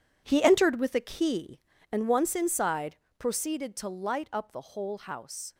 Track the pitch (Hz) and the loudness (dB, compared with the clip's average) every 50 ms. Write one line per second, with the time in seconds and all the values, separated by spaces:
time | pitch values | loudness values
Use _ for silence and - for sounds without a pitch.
0 | _ _ _ _ _ - 277 294 - 320 381 381 381 330 247 233 262 262 - 240 | _ _ _ _ _ 2 2 6 8 8 8 8 6 4 4 0 -2 -2 -2 -4
1 | 233 - - - 330 320 254 170 - - 120 _ _ _ _ _ _ _ - 214 | -4 -4 -4 -2 0 0 0 -2 -6 -8 -18 _ _ _ _ _ _ _ -2 -2
2 | 220 226 240 247 320 330 - 359 339 349 - - 214 180 160 151 151 151 - _ | 2 4 4 4 4 2 0 0 0 0 0 0 0 0 0 -2 -4 -6 -10 _
3 | _ _ _ _ - 240 220 - - 311 311 - 277 240 202 - - 196 185 185 | _ _ _ _ -4 -2 -2 -2 -4 -4 -4 -4 -6 -8 -8 -8 -8 -8 -8 -4
4 | 190 202 240 285 311 _ - 214 214 _ - 127 - - - 208 196 196 208 202 | -4 -2 -2 -2 -4 _ -6 -6 -6 _ -12 -12 -12 -10 -8 -6 -6 -6 -6 -8
5 | - - 151 120 110 - - - - - _ | -8 -10 -10 -10 -10 -12 -12 -12 -12 -12 _